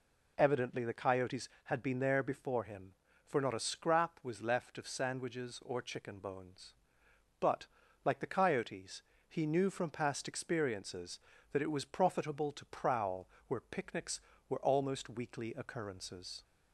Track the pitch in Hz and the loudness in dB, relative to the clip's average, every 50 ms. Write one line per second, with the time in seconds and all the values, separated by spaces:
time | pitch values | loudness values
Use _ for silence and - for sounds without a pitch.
0 | _ _ _ _ _ _ _ - 147 139 143 127 127 120 - 127 120 117 110 - | _ _ _ _ _ _ _ 4 6 6 6 4 0 -2 -2 -2 -2 -2 -4 0
1 | - 139 127 127 123 113 135 120 - - - - _ - 151 123 - 139 127 127 | 2 2 4 4 2 -2 -4 -6 -6 -10 -16 -20 _ -4 -4 -2 -2 -2 0 2
2 | 135 135 135 135 127 139 135 - - 139 127 120 101 - 104 95 92 95 _ _ | 2 2 2 2 2 -2 -6 -6 -4 -2 -2 -2 -2 -4 -10 -14 -14 -18 _ _
3 | _ _ _ _ _ - - 151 139 131 113 110 - - - - - 170 160 165 | _ _ _ _ _ -2 -2 0 2 2 0 0 -2 -4 -4 -2 2 4 4 4
4 | 170 165 _ - - 127 110 101 110 113 120 123 - - - - - - - - | 4 2 _ -10 -10 -8 -8 -4 0 2 2 2 0 -4 -12 -12 -10 -8 -4 -2
5 | 135 127 131 131 127 123 123 127 123 120 113 - - - 123 123 - - - 123 | 0 0 0 -2 -6 -6 -6 -8 -8 -8 -10 -14 -8 -4 -4 -4 -4 -4 -8 -8
6 | - 117 104 98 98 101 95 95 92 90 92 - - - _ _ _ _ _ _ | -8 -8 -12 -8 -8 -8 -8 -8 -12 -16 -18 -20 -20 -20 _ _ _ _ _ _
7 | _ _ _ _ _ _ _ _ - 156 - - - _ _ _ _ _ _ _ | _ _ _ _ _ _ _ _ 4 4 4 4 -2 _ _ _ _ _ _ _
8 | _ 143 131 - - - - 190 190 185 151 123 110 - 110 95 95 - - - | _ 2 2 2 -2 -2 4 6 6 6 6 4 2 0 -8 -12 -12 -14 -16 -16
9 | _ _ _ _ _ _ - 165 156 151 156 175 196 196 - - 185 151 - - | _ _ _ _ _ _ -2 0 2 4 4 4 4 4 2 0 -4 -4 0 0
10 | 156 143 135 - - - - - - - 175 165 151 131 110 98 90 - - 90 | 0 2 2 0 -6 -6 -6 -8 -2 0 2 2 2 2 0 -2 -4 -8 -8 -8
11 | 87 87 - - _ - - - _ _ - 143 147 160 151 139 127 _ - - | -8 -10 -12 -14 _ -20 -20 -20 _ _ 0 0 0 2 -2 -2 -4 _ 2 4
12 | 190 175 - 180 156 151 147 139 151 147 139 - - _ - - - 156 131 117 | 4 4 4 0 -4 -4 -4 -2 -4 -4 -4 -8 -14 _ -10 0 2 4 4 4
13 | 104 95 92 92 90 _ - - _ _ 135 110 - _ - - - - - 170 | 2 0 0 -4 -6 _ -20 -20 _ _ -4 -4 -2 _ -8 -8 -8 -4 -6 -6
14 | - - - - - - - _ _ _ 135 - - - 131 143 139 135 135 135 | -4 -4 -8 -8 -10 -20 -20 _ _ _ -4 0 2 4 4 4 2 0 -4 -4
15 | - - 117 120 123 - - 123 117 110 - - 113 - - 123 104 101 92 92 | -6 -8 -6 -6 -6 -6 -6 -6 -6 -6 -6 -6 -10 -8 -6 -6 -6 -6 -8 -10
16 | - - 98 90 90 - - - - _ _ _ _ _ | -10 -10 -10 -10 -10 -12 -12 -12 -14 _ _ _ _ _